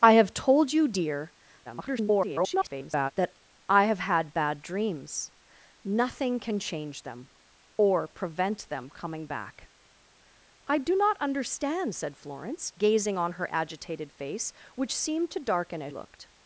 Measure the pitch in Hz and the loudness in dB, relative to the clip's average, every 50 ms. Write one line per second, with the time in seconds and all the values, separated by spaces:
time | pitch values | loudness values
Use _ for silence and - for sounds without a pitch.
0 | 233 226 226 226 214 185 - - - - 262 294 311 254 294 311 311 262 190 190 | 10 10 10 10 8 6 0 -2 4 4 6 6 6 4 4 2 2 2 0 0
1 | 165 151 143 143 151 160 _ _ _ - - - _ 120 117 123 - - 269 233 | -2 0 -2 -4 -6 -8 _ _ _ -20 -20 -18 _ -14 -12 -10 -6 -4 -4 -2
2 | 214 208 208 196 185 190 143 147 185 - - 381 370 - 139 135 131 151 - 143 | 2 2 4 4 2 0 0 -2 0 0 0 -2 -2 -2 -6 -8 -6 -2 -2 0
3 | 139 139 _ - 180 - - _ _ _ _ _ _ - 196 202 202 220 220 180 | 0 0 _ 0 -2 -2 -2 _ _ _ _ _ _ 4 4 4 6 4 2 -2
4 | 180 190 185 165 165 151 - 165 151 147 151 147 - - 175 202 220 220 170 143 | 0 0 0 0 0 0 -2 0 0 0 -2 -4 -8 -6 -4 -2 -2 -2 -4 -6
5 | 139 147 - - - - _ _ _ _ - - - - _ _ _ 196 202 226 | -10 -10 -10 -10 -10 -10 _ _ _ _ -20 -20 -20 -20 _ _ _ -2 0 0
6 | 240 247 - - 277 247 247 240 - 233 214 202 - - 180 156 151 147 143 - | 0 -2 -2 -4 -2 -2 -2 -2 -2 -4 -4 -4 -4 -6 -6 -6 -8 -8 -12 -12
7 | _ 135 117 123 127 - _ _ _ _ _ _ _ _ _ - 208 196 190 165 | _ -12 -12 -12 -16 -20 _ _ _ _ _ _ _ _ _ 2 4 4 4 2
8 | 156 - _ - 202 170 156 170 185 196 214 208 - - 147 135 123 143 - - | 0 -2 _ -8 -8 -6 -2 -2 -2 -2 -2 -4 -6 -8 -8 -8 -8 -12 -12 -10
9 | - 160 160 160 160 143 147 117 101 107 - - - - _ _ _ _ _ _ | -8 -8 -6 -8 -8 -8 -8 -8 -8 -10 -16 -20 -20 -20 _ _ _ _ _ _
10 | _ _ _ _ _ _ _ _ _ _ _ _ _ - 294 311 262 320 370 381 | _ _ _ _ _ _ _ _ _ _ _ _ _ -2 0 0 2 2 2 4
11 | 403 427 403 - 277 277 269 277 247 - - - - 277 311 370 370 - - - | 4 2 2 0 -2 -2 -2 -2 -4 -4 -6 -4 -4 -2 -2 -2 -2 -4 -4 -6
12 | - 147 143 - - 147 143 135 135 202 302 - - - - - 202 208 220 220 | -8 -8 -8 -10 -12 -12 -10 -10 -8 -10 -8 -8 -10 -12 -4 0 2 4 4 2
13 | 202 214 196 185 175 175 175 170 180 - - 160 165 160 160 - - - 165 156 | 2 0 -2 -2 -2 -4 -2 -6 -6 -2 -2 -2 -4 -4 -8 -14 -10 -10 -8 -8
14 | 156 143 _ - 147 139 170 233 - - - - - - - - 262 - - - | -8 -12 _ -10 -8 -8 -6 -6 -8 -10 -10 -14 -20 -16 -6 -6 -6 -4 -4 -6
15 | - 311 311 330 339 330 - 359 269 226 190 175 175 - 180 160 143 143 143 - | -4 -2 -2 -2 -2 -2 -4 -6 -2 0 0 0 -2 -4 -8 -10 -8 -10 -10 -12
16 | - - - - - - _ _ _ | -14 -14 -18 -20 -20 -20 _ _ _